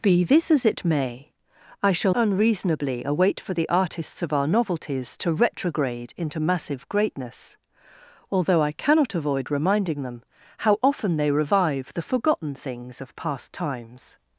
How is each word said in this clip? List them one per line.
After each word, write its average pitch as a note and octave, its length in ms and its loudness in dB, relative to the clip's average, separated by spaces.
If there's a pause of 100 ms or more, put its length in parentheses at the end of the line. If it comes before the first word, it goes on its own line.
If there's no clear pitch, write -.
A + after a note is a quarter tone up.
Be F3+ 220 4
this C#4 280 4
as D4 140 4
it - 200 0
may! C#3 460 -2 (520)
I G3 80 4
shall F#3 220 2
unreasonably F#3 920 0
await D3+ 360 0
for C3 160 -6
the E3 140 0
artists F3 520 -2
of D3+ 100 -4
our C#3 140 0
novelties D#3 720 -2
to E3 160 -2
retrograde C#3+ 800 -2
into D#3+ 240 -4
massive D#3 500 -2
greatness, F3+ 680 -4 (760)
although F3+ 300 2
I D3+ 100 2
cannot D4+ 440 2
avoid C#3 340 0
reminding D#3+ 540 0
them A#2+ 200 -8 (360)
how G#3 240 4
often G#3+ 340 2
they D3 140 2
revive D3+ 600 0
the C#3+ 100 -4
forgotten G3+ 500 0
things B2 480 -10
of - 140 -12
past - 360 -6
times! B2 680 -8 (180)